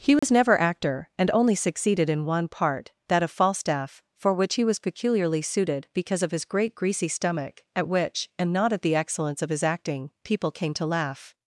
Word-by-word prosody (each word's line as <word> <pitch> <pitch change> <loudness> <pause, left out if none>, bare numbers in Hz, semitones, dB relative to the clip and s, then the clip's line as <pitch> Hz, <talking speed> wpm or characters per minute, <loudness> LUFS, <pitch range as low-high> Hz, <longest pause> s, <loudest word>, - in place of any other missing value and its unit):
He 280 - +7
was 285 -3 +2
never 240 -5 +7
actor, 165 -4 -1
and 185 +1 +2
only 225 0 +5
succeeded 180 -1 +1
in 155 -1 0
one 165 +2 -1
part, 160 -5 -2 0.2
that 175 -1 +4
of 170 - 0
Falstaff, 160 -6 0 0.2
for 195 -1 +2
which 190 0 +1
he 240 - +2
was 220 -3 +2
peculiarly 185 -5 0
suited 155 -4 -1
because 185 0 -2
of 180 - +1
his 165 -2 -3
great 220 +4 -1
greasy 185 -2 -1
stomach, 160 -3 -3
at 180 -3 0
which, 180 -2 -1
and 180 -1 0
not 220 +5 +2
at 200 -4 -2
the 160 -2 +2
excellence 155 -1 -1
of 160 - -2
his 155 0 -2
acting, 160 -4 -2
people 195 -8 -1
came 155 -3 -4
to 160 - -2
laugh. 155 -4 -3
175 Hz, 205 wpm, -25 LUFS, 155-195 Hz, 0.2 s, He